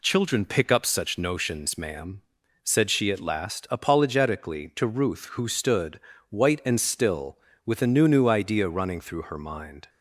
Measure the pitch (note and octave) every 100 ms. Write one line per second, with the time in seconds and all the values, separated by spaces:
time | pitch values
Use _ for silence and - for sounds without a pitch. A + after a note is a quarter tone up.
0 | - F#3+ G3 A#2 G2 - - A#2+ - -
1 | E2+ - F2+ F2+ - D#2 D2 - D#2+ D2+
2 | E2+ G2 _ _ _ _ - - G#2 -
3 | G2+ F#2+ E2+ D#2 F#2 - - A#2+ - D3
4 | C#3+ B2+ C3 G2 - D2+ D2+ - A#2+ A#2
5 | C#3 - - - A#2 - C3+ G#2+ D#2+ -
6 | - - _ G#2 C3+ D3+ B2+ A#2+ - -
7 | A2+ D#2+ C#2 - _ _ - A2+ B2 C3
8 | D#3 C#3 A#2+ G#2+ G2 G#2+ F#2+ F2 F#2 F2
9 | - E2 - D2+ D2+ D#2 D#2 D2 - _